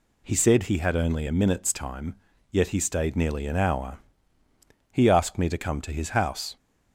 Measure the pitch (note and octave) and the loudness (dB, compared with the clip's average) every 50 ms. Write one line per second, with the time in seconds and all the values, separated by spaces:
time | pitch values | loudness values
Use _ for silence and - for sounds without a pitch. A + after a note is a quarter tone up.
0 | _ _ _ _ _ - A2+ - - A2+ A#2 A#2+ F2+ - G#2 E2+ E2+ F2+ E2 E2 | _ _ _ _ _ -4 -2 2 4 6 6 4 4 0 -2 0 0 0 0 2
1 | E2+ E2 D#2+ D#2+ - D2 D#2+ F2+ G2+ G2 F2+ - - - - - D2 C2 B1+ C2 | 0 0 0 -2 -2 0 0 2 2 2 2 0 -2 -6 -6 -4 -8 -10 -10 -8
2 | D2 F2 - - _ _ _ _ _ _ - F#2+ F2+ - - F#2 - - - E2+ | -10 -10 -10 -12 _ _ _ _ _ _ 0 0 0 2 0 -4 -4 -2 -2 -2
3 | D#2+ D#2+ - F2 E2 D#2 D2 C#2+ C#2+ C#2+ D2+ F2+ G2 F#2 D2+ C2 C2 C2 C2+ - | -2 0 0 0 0 0 -2 -4 -6 -4 -2 0 0 0 0 -2 -6 -10 -14 -16
4 | _ _ _ _ _ _ _ _ _ _ _ _ _ _ _ _ _ _ _ - | _ _ _ _ _ _ _ _ _ _ _ _ _ _ _ _ _ _ _ 4
5 | B2 A2 F#2+ E2+ - - - - F2+ E2 F2 E2+ - F2+ D#2 C#2+ - - D2 D#2+ | 6 6 6 6 4 0 -2 -2 -2 0 -2 -4 -4 -6 -6 -6 -6 -6 -6 -6
6 | D#2+ - - A#2 F#2+ C#2+ B1+ - - - - _ _ _ _ _ _ _ | -6 -2 -2 -2 -2 -2 -6 -8 -12 -12 -14 _ _ _ _ _ _ _